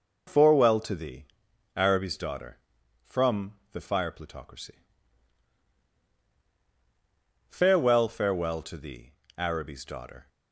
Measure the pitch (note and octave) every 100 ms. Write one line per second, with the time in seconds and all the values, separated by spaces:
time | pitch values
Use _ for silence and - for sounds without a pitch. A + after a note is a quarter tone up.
0 | _ _ - D3 D3+ D3 A#2+ A2 - F2
1 | D2+ C2 C#2+ _ _ _ _ - F#2+ F#2+
2 | F#2 - D#2+ C#2 A#1+ - _ _ _ _
3 | _ B2+ C3 G#2 G2 - _ F#2 - G2
4 | F2 - D2+ C#2+ B1+ - - _ _ _
5 | _ _ _ _ _ _ _ _ _ _
6 | _ _ _ _ _ _ _ _ _ _
7 | _ _ _ _ _ - F#3 F#3+ B2 A#2+
8 | A2+ - G2+ F2+ E2+ E2 - D#2+ D2 A#1+
9 | A#1+ _ _ - F2 E2 D2+ C#2 - C2
10 | B1 B1 _ _ _